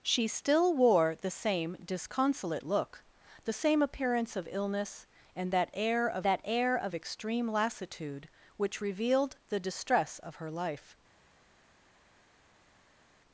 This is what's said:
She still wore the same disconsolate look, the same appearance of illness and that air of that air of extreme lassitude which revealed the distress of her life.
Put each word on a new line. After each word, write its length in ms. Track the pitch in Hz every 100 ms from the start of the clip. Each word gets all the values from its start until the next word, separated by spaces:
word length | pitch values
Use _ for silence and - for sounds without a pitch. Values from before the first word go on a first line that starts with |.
She 260 | - - 226
still 460 | - - 302 359
wore 420 | 294 247 185 160
the 140 | 160 190
same 480 | - - 180 165 180
disconsolate 760 | - 185 - - 269 277 180 156
look, 400 | 147 196 - - - _ - -
the 80 | -
same 300 | 214 302 302
appearance 520 | 285 - 262 240 226
of 120 | 202 165
illness 540 | 196 202 202 202 - - _ -
and 160 | - 185
that 180 | 180 180
air 340 | 190 220 233 240
of 200 | 185
that 160 | 190 190
air 320 | 190 233 254 254
of 180 | 202
extreme 540 | 165 - - 220 233 233
lassitude 800 | 214 226 - 180 - 151 139 151 _ - -
which 240 | 202 -
revealed 540 | 202 185 233 262 277 - _
the 120 | 202
distress 580 | 185 - - 247 151 -
of 180 | - -
her 140 | 160
life. 480 | 160 175 147 - - _ _ _ _ _ _ _ _ _ _ _ _ _ _ _ _ _ _ _ _ _ _ _